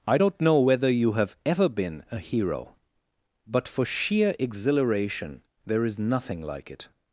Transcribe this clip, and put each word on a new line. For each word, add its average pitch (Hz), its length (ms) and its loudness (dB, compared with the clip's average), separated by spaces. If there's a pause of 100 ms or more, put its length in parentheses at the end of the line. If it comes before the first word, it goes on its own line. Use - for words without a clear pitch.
I 120 100 4
don't 196 260 2
know 160 200 4
whether 127 280 4
you 117 240 2
have 104 220 0 (100)
ever 175 240 2
been 90 440 -4
a 110 60 -8
hero, 87 580 -4 (720)
but 127 180 -2
for - 180 -2
sheer 208 540 0
exhilaration 104 1040 -2 (240)
there 110 180 0
is 107 140 -4
nothing 107 420 -4
like 73 300 -10
it. - 180 -16 (240)